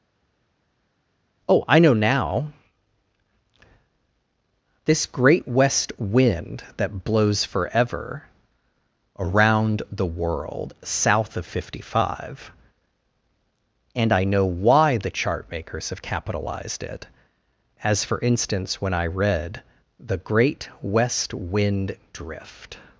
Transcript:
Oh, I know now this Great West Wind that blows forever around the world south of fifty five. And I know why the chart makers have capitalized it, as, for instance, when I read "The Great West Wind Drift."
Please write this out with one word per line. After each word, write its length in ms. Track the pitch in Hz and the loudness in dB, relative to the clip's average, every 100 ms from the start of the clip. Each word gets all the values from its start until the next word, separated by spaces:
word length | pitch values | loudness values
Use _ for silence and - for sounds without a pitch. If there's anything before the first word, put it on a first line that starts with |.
| _ _ _ _ _ _ _ _ _ _ _ _ _ _ - | _ _ _ _ _ _ _ _ _ _ _ _ _ _ 2
Oh, 160 | - 113 | 2 6
I 120 | 147 | 6
know 140 | 170 | 6
now 560 | 110 107 135 80 98 151 - _ _ _ _ _ _ _ _ _ _ _ _ _ _ _ _ _ _ _ _ _ _ | 4 2 2 0 -2 -4 -12 _ _ _ _ _ _ _ _ _ _ _ _ _ _ _ _ _ _ _ _ _ _
this 220 | - 156 - | 0 0 0
Great 420 | 139 127 175 - | 2 4 4 2
West 440 | 120 135 - - - | 2 2 2 -4 -6
Wind 640 | 101 113 131 85 - 117 - - | 0 4 4 2 -6 -12 -14 -4
that 280 | 98 101 | -4 -4
blows 400 | - 110 104 101 | 0 2 2 0
forever 800 | - 98 85 117 120 - - 147 - _ _ _ _ _ _ _ _ - | -2 -4 0 0 0 -2 -8 -12 -14 _ _ _ _ _ _ _ _ -6
around 640 | 90 101 107 110 110 107 - | 0 4 4 4 0 -2 -6
the 160 | 98 92 | -4 -4
world 680 | 85 85 76 - - 50 - | -2 -4 -4 -6 -8 -10 -12
south 540 | - - - 107 107 - | -8 0 2 2 0 -8
of 100 | - | -6
fifty 520 | 92 - - - 117 | -8 -8 -14 -4 -2
five. 520 | 90 - - 135 - - _ _ _ _ _ _ _ _ _ _ _ _ _ | -2 -4 -10 -14 -18 -20 _ _ _ _ _ _ _ _ _ _ _ _ _
And 180 | 123 113 | -2 2
I 120 | 98 | 2
know 220 | 98 98 95 | 2 2 2
why 500 | 87 104 143 156 120 | 2 4 4 4 0
the 140 | 92 | -4
chart 360 | - 104 82 - | -4 -4 -6 -8
makers 380 | 85 - - - | -12 -10 -12 -10
have 140 | - | -10
capitalized 800 | - 87 - 80 78 - - - | -6 -6 -4 -6 -6 -8 -10 -10
it, 240 | - - - _ _ _ _ _ _ _ | -10 -12 -16 _ _ _ _ _ _ _
as, 220 | 107 104 | 0 0
for 160 | - 113 | 0 -2
instance, 600 | 123 120 - 98 90 - | 0 0 0 -4 -4 -4
when 120 | 98 | -2
I 140 | 87 85 | 0 -2
read 560 | 90 104 85 82 - _ _ _ _ | 0 0 0 -4 -12 _ _ _ _
"The 180 | - 95 | -6 -6
Great 520 | - 110 135 - - - | 0 2 2 0 -16 -10
West 500 | 98 107 123 - - | -2 0 0 -2 -6
Wind 640 | 82 87 101 101 98 95 - _ | -8 -4 0 0 0 -4 -8 _
Drift." 640 | - 82 78 - - - - - | -14 -12 -12 -14 -20 -20 -20 -20